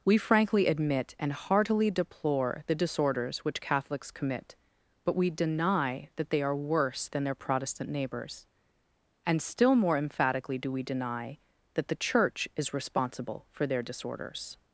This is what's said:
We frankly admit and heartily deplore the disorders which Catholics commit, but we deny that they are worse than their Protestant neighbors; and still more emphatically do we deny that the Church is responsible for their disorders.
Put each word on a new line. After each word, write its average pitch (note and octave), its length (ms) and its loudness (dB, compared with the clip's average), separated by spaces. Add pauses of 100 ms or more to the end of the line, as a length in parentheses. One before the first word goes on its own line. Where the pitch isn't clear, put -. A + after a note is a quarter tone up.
We G#3 140 6
frankly G#3+ 480 4
admit D3 540 0
and C#3+ 120 -2
heartily G#3+ 600 2
deplore D3 760 -2
the E3 80 0
disorders C#3 680 0
which - 200 -4
Catholics - 500 -2
commit, - 460 -6 (480)
but F3 100 0
we F3+ 140 2
deny D#3 880 0
that D#3 140 -4
they D3 120 2
are C#3+ 140 0
worse C#3+ 540 -2
than C#3 140 -2
their C#3 100 0
Protestant C3+ 560 -2
neighbors; C3 560 -6 (800)
and D#3+ 160 2
still B3+ 340 4
more F3 220 4
emphatically C3+ 600 0
do C3 140 -4
we C3 100 -2
deny B2 560 -4 (360)
that - 140 -2
the D#3 120 -2
Church - 560 0
is D3+ 160 -4
responsible B2 760 -4
for - 160 -4
their B2+ 160 -2
disorders. - 760 -10 (180)